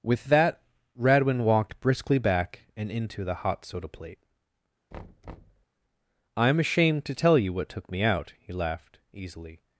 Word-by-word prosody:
With 120 +1 -1
that 155 +4 +3 0.3
Radwin 130 0 +3
walked 110 -1 +1
briskly 130 +1 +1
back 95 -7 -2
and 105 -2 -8
into 110 -3 -7
the 90 -1 -5
hot - - -5
soda - - -10
plate. - - -17 2.2
"I'm 130 +7 +3
ashamed 160 -2 +2
to 140 - -6
tell 165 +2 +5
you 95 -6 -2
what 90 - -6
took - - -13
me 90 +3 -4
out," 110 -5 -1
he - - -17
laughed, 85 -2 -7
easily. 85 -4 -15
115 Hz, 145 wpm, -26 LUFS, 95-135 Hz, 2.2 s, tell